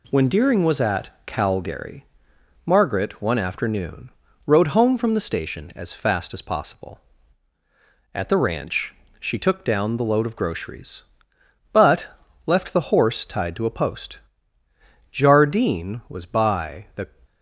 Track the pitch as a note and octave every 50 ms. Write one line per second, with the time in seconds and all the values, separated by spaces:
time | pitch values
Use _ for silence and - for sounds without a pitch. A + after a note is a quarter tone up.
0 | _ - - C#3 C3+ B2+ C3+ G#3 B3+ C#4 B3 G3+ E3+ D#3+ D#3 - B2 G#2+ G2+ F#2+
1 | - - _ _ _ - - - G#2 G2 F#2+ F#2+ E2+ E2+ D2 - - - - C#3
2 | _ _ _ _ _ _ _ _ _ _ _ _ _ E3 F3 G3+ G3+ C3+ G#2+ F#2+
3 | G2+ G#2 - - G2+ G#2+ B2 A#2 F#2+ F#2 F#2 - C3 A2+ G#2+ G2+ F2+ D#2 - -
4 | A#2+ B2+ _ _ _ _ _ _ _ - D3 E3 F3 D3+ C#3 A3 A#3+ B3+ C4 A#3
5 | B3 A3+ A3 A3 - - - F2+ D#2+ D2+ - D#2+ D2 F2+ - - F2+ - - -
6 | - A2 G2 F2 - - - - - - F#2 D2+ - - - _ - - - _
7 | _ _ _ _ _ _ _ _ _ _ _ _ _ _ _ _ _ _ _ _
8 | _ _ _ F2+ G2 - G3 F#3+ C3+ F#2+ E2 D2 C#2 E2 - - - - _ _
9 | _ _ _ _ - - - A2 - F3+ F#3 - - - A2 G2+ G2+ A2 A#2 A#2
10 | A#2+ A2 G#2+ A2 A2+ A#2 A2 - G2+ E2+ E2 - - - - - - - - -
11 | _ _ _ _ _ _ _ _ _ _ _ _ _ _ - G#3+ G3+ C#3+ D#3+ -
12 | - - - _ _ _ _ _ _ - E3 F#3+ - - - F3+ - - A3+ F3
13 | A#2+ A2+ - - - - - A2 F2 E2+ E2+ - A2+ A2+ - - D3 G2+ - -
14 | - - - - _ _ _ _ _ _ _ _ _ _ _ _ - _ _ _
15 | _ _ - - C3+ C#3+ C#3+ D3 D3+ C#3+ D3+ G#3+ B3+ G3 A2 E2+ E2+ F#2+ G#2+ A#2+
16 | - _ G2 F#2 E2 - - A2+ A2 G#2+ G2+ F2+ D#2+ D2+ C#2+ D#2+ - - _ -
17 | G2 - _ _ - _ _ _